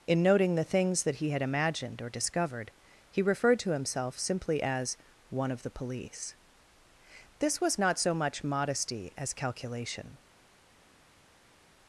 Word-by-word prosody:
In 170 0 +5
noting 190 -2 +6
the 160 - +3
things 185 +1 +3
that 155 -3 0
he 155 +1 -2
had 140 -2 -1
imagined 135 -3 0
or 120 - -7
discovered, 120 0 -2 0.4
he 195 - +1
referred 220 +5 +5
to 190 - -1
himself 130 -3 -2
simply 175 -5 0
as 130 -1 -1 0.3
one 130 0 -2
of 125 0 -7
the - - -7
police. 125 -2 -8 1.0
This 295 +1 +2
was 345 -7 +3
not 185 -4 +3
so 175 - +4
much 145 -4 -2
modesty 140 -8 -1
as 135 -3 -3
calculation. 120 -3 -6
145 Hz, 140 wpm, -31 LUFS, 130-180 Hz, 1.0 s, noting